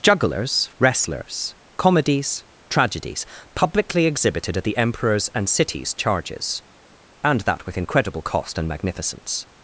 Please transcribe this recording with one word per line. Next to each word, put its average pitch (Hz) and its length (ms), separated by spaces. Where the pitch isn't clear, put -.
Jugglers, 120 680
wrestlers, - 720
comedies, 151 680
tragedies, - 520
publicly 175 540
exhibited 101 500
at 92 60
the 107 120
emperor's 117 600
and 101 120
city's - 460
charges, - 720
and 139 180
that 87 260
with 90 100
incredible 90 460
cost - 360
and 82 80
magnificence. - 800